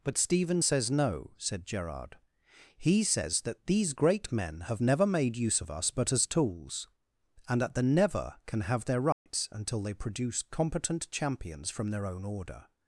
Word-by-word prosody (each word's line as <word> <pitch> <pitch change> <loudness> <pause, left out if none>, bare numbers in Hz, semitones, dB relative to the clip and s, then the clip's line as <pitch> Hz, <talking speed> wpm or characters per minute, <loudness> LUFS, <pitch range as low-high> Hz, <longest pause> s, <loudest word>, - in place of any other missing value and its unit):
"But 140 -2 -3
Stephen 175 -1 +3
says 140 -7 +4
no," 140 - 0
said 95 -4 -4
Gerard: 75 -8 -7 0.6
"he 185 +8 +4
says 85 - +3
that 115 +6 -8
these 185 -3 +3
great 160 +9 +2
men 85 - -4
have 115 0 -3
never 135 +11 +5
made 145 - +1
use 115 -4 +2
of - - -11
us - - 0
but 125 +1 0
as 125 -1 +5
tools; 105 - -2 0.6
and 125 0 +1
that 125 - -2
the 125 - +1
never 170 +11 +2
can 110 -2 -2
have 120 0 -2
their 125 -2 +1
rights 160 +1 0
until 105 0 -4
they 105 0 -5
produce 115 +4 -3
competent 165 +1 -2
champions 95 - -4
from 105 -3 -4
their 100 -1 -4
own 95 +1 -8
order." 100 -3 -10
125 Hz, 175 wpm, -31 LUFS, 105-155 Hz, 0.6 s, never